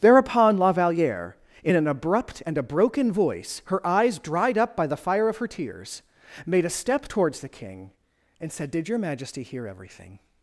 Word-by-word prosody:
Thereupon 235 Hz, -2 st, +7 dB
La 185 Hz, 0 st, +4 dB
Valliere, 165 Hz, -, 0 dB, 0.3 s
in -, -, +3 dB
an 155 Hz, -3 st, +2 dB
abrupt 165 Hz, -, -2 dB
and 160 Hz, -2 st, -5 dB
a 145 Hz, -, 0 dB
broken 225 Hz, -, +1 dB
voice, 205 Hz, -, -2 dB
her 190 Hz, 0 st, -3 dB
eyes 210 Hz, +6 st, +2 dB
dried 215 Hz, +10 st, 0 dB
up 235 Hz, +1 st, +1 dB
by 165 Hz, -4 st, 0 dB
the 150 Hz, 0 st, -4 dB
fire 200 Hz, +5 st, +1 dB
of 220 Hz, -, -4 dB
her 240 Hz, -, -3 dB
tears, -, -, -10 dB, 0.4 s
made 180 Hz, 0 st, +2 dB
a -, -, -1 dB
step 270 Hz, +10 st, -2 dB
towards 170 Hz, -, -1 dB
the 135 Hz, -, -12 dB
king, 95 Hz, -3 st, -17 dB, 0.5 s
and 160 Hz, -1 st, -9 dB
said, 150 Hz, -4 st, -8 dB
"Did 165 Hz, +3 st, -4 dB
your 235 Hz, +1 st, -1 dB
majesty 140 Hz, -, -7 dB
hear 125 Hz, -1 st, -11 dB
everything?" 95 Hz, 0 st, -18 dB
175 Hz, 190 wpm, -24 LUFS, 145-220 Hz, 0.5 s, Thereupon